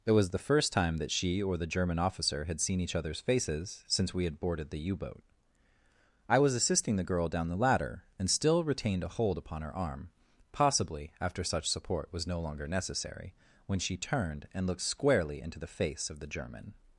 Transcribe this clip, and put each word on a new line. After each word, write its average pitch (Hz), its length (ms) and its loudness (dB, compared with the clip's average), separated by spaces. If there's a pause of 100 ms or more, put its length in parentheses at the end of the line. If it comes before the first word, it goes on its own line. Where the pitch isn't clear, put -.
It 117 80 2
was 104 200 6
the 92 80 -2
first - 340 2
time 85 240 4
that 76 140 -4
she 92 320 2
or 92 140 0
the 82 100 -2
German 87 320 2
officer 82 460 0
had 80 140 -2
seen 92 220 0
each 87 140 -4
other's 80 260 -2
faces 98 680 -2
since - 260 0
we 90 100 0
had 80 160 -2
boarded 78 320 -2
the 78 80 -6
U 90 160 -2
boat. - 260 -10 (1040)
I 120 120 6
was 139 160 6
assisting 123 400 2
the 92 80 2
girl 85 260 2
down 82 200 0
the 85 60 -2
ladder 95 480 2 (140)
and 92 120 0
still 165 340 4
retained 110 400 0
a 85 60 -4
hold 98 280 0
upon 82 240 -6
her 76 140 -6
arm 82 360 -6 (420)
possibly 82 680 0
after 90 240 -2
such - 240 -2
support - 420 -2
was 82 160 -4
no 87 140 -2
longer 76 260 -6
necessary - 680 -4 (340)
when 98 120 0
she 92 160 -2
turned 87 580 -2
and 95 140 0
looked 90 140 -2
squarely 87 580 2
into 80 180 -8
the 80 160 -8
face - 380 -2
of 76 80 -12
the 73 80 -10
German. 65 480 -10 (240)